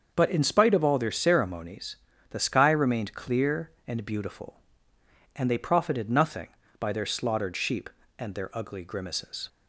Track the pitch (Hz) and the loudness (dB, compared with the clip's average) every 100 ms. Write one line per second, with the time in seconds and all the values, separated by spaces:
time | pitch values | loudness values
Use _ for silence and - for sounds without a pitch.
0 | _ - 165 175 143 - 233 190 151 139 | _ 2 2 4 2 4 6 4 4 2
1 | 110 - 170 170 92 85 82 101 - - | 0 0 2 4 2 -6 -10 -12 -14 -16
2 | _ _ _ 107 - 135 147 156 135 117 | _ _ _ -6 0 4 6 4 2 2
3 | 104 - - 123 139 156 160 _ - 117 | -2 -8 -2 0 0 -2 -8 _ -8 -6
4 | 104 104 95 - - _ _ _ _ _ | -4 -4 -6 -10 -16 _ _ _ _ _
5 | _ _ _ - 127 120 - 175 165 131 | _ _ _ -4 0 0 2 2 2 -4
6 | 104 127 147 - 85 _ _ _ 110 104 | 2 2 2 -2 -12 _ _ _ -2 -2
7 | 101 - 123 110 98 87 - 113 - _ | -4 -2 0 0 -2 -4 -4 -4 -6 _
8 | _ - 110 95 95 113 113 98 87 101 | _ -10 -8 -6 -6 -8 -8 -10 -8 -8
9 | 92 - - - - _ | -6 -8 -8 -12 -12 _